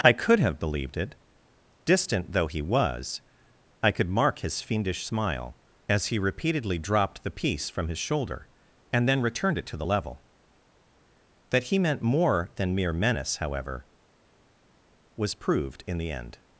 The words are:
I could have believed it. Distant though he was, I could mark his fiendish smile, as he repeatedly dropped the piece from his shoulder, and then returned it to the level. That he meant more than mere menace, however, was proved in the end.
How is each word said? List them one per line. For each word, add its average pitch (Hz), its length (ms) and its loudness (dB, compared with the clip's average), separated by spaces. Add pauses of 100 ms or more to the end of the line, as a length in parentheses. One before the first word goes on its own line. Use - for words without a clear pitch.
I 123 100 8
could 226 260 4
have 90 200 2
believed 73 380 -2
it. 95 180 -4 (720)
Distant 120 460 2
though 87 160 2
he 76 140 -4
was, 76 600 -2 (640)
I 107 80 6
could 95 180 0
mark 117 300 2
his - 220 -4
fiendish 101 440 -2
smile, 76 520 -4 (300)
as 104 200 2
he 117 100 -2
repeatedly 101 640 0
dropped 98 440 0
the 98 80 -6
piece 95 380 -2
from 82 180 -4
his 82 120 -4
shoulder, 135 480 -4 (440)
and 120 160 4
then 135 140 4
returned 120 360 0
it 76 100 -4
to - 100 -8
the 78 80 -4
level. 80 380 -2 (1300)
That - 160 2
he 196 140 2
meant 160 220 0
more 117 540 2
than 92 200 0
mere 92 180 0
menace, 85 440 -2
however, 67 500 -6 (1300)
was 107 180 -2
proved 78 520 -2
in 90 120 -4
the 82 120 -4
end. 60 280 -8 (220)